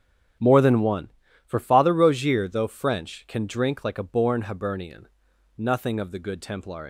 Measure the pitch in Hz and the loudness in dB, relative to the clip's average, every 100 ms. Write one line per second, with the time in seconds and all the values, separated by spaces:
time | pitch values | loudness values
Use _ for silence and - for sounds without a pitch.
0 | _ _ _ _ 117 135 135 120 107 98 | _ _ _ _ 6 6 6 4 0 -2
1 | - _ _ _ _ 120 - 127 151 165 | -8 _ _ _ _ -8 4 4 4 4
2 | 165 135 143 123 95 110 113 - 139 104 | 4 4 0 0 -2 -4 -6 -4 -4 -4
3 | 80 - _ 117 104 117 131 143 113 104 | -6 -18 _ -6 -6 -2 -4 -4 -8 -8
4 | 95 120 117 120 104 95 101 95 87 53 | -4 -2 0 -2 -6 -8 -6 -6 -10 -16
5 | - _ _ _ _ - 113 127 127 110 | -20 _ _ _ _ -8 -4 -2 -2 -6
6 | 95 92 95 92 - 101 95 85 | -6 -10 -10 -10 -10 -12 -10 -12